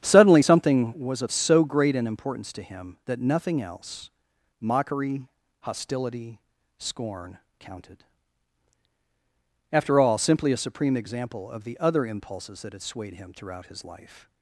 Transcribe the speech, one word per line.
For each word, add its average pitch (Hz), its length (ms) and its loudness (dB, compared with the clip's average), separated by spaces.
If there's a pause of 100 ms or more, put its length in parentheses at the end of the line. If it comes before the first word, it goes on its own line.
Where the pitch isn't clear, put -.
Suddenly 190 400 10
something 139 600 4
was 131 240 -6
of 117 100 -6
so 160 320 4
great 143 320 0
an 117 100 -2
importance 113 480 -8
to 104 80 -12
him 90 440 -16
that 123 140 -6
nothing 151 400 0
else, - 500 -14 (500)
mockery, 135 640 -4 (360)
hostility, 117 800 -8 (380)
scorn, 92 600 -10 (200)
counted. - 460 -20 (1700)
After 147 280 4
all, 120 160 4
simply 156 360 2
a 123 40 2
supreme 131 400 -2
example 113 540 -8
of 113 140 -12
the 120 140 -12
other 160 280 0
impulses 101 560 -12
that 104 100 -12
had 98 100 -16
swayed 104 320 -12
him 92 200 -16
throughout 92 320 -12
his - 180 -18
life. - 440 -20 (140)